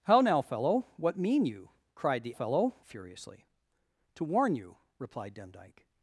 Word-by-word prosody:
"How 220 +5 +9
now, 255 -3 +5
fellow, 250 0 0
what 170 +1 0
mean 220 +10 +2
you?" 100 -5 -7 0.2
cried 135 -7 -1
the 120 0 -10
fellow, 245 - 0
furiously. 90 -5 -16 0.7
"To 165 - -5
warn 190 - +2
you," 90 -6 -16 0.2
replied 100 - -11
Demdike. 95 -4 -20
150 Hz, 150 wpm, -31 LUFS, -, 0.7 s, How